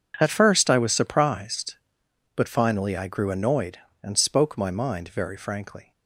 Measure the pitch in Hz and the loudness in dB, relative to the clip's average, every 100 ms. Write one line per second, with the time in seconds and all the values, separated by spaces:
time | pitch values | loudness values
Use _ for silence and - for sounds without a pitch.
0 | _ - 156 - 214 185 - 127 113 - | _ 0 0 6 6 6 4 4 2 0
1 | 117 - 147 98 104 - - - _ _ | 0 2 2 -2 -8 -10 -10 -16 _ _
2 | _ _ _ - 120 - 113 104 101 92 | _ _ _ -4 -2 2 2 0 -2 -4
3 | 92 - 98 95 107 143 90 - _ _ | -6 -4 -2 0 0 0 -4 -10 _ _
4 | 98 98 - 135 151 - 95 92 135 90 | -4 -2 2 2 2 0 -4 -2 -4 -6
5 | 87 - 90 95 - 101 98 - - _ | -8 -6 -6 -6 -8 -8 -8 -16 -20 _